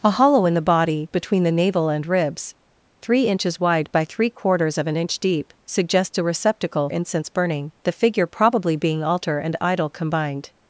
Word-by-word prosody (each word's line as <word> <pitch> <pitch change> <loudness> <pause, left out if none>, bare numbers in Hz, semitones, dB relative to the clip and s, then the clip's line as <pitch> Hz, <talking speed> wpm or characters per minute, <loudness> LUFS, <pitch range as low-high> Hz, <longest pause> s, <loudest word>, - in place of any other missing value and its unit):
A 215 - +6
hollow 260 -2 +5
in 170 - +2
the 170 - +1
body 165 -2 +2
between 180 +1 0
the 170 - +2
navel 170 0 +2
and 150 0 -3
ribs, 175 -5 -1 0.5
three 240 0 +2
inches 190 -3 -1
wide 170 -4 +1
by 160 -1 +2
three 225 +7 -1
quarters 185 - 0
of 155 - -1
an 155 - -2
inch 165 +1 -2
deep, 175 -6 -1
suggests 185 0 0
a 180 - +1
receptacle 170 -5 -1
incense 170 0 -4
burning; 160 -5 -2
the 175 - +1
figure 215 -3 +2
probably 215 -3 +2
being 155 0 -1
altar 165 -2 -1
and 160 +2 -4
idol 175 -3 0
combined. 155 -3 -4
170 Hz, 185 wpm, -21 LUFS, 155-190 Hz, 0.5 s, A